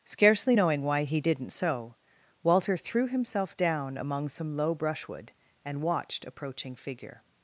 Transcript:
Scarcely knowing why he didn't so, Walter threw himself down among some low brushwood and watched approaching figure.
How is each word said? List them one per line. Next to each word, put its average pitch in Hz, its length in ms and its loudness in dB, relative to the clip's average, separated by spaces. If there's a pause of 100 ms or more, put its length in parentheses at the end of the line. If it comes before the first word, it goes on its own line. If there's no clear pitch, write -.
Scarcely 214 520 4
knowing 160 300 4
why 143 220 2
he 147 160 0
didn't 131 300 0
so, 120 440 -4 (480)
Walter 180 340 4
threw 240 300 0
himself 240 520 -4
down 147 400 0
among 143 320 -2
some 151 280 -4
low 156 180 0
brushwood 151 580 -6 (320)
and 143 180 -6
watched 160 420 -4
approaching 135 520 -12
figure. 117 480 -12 (200)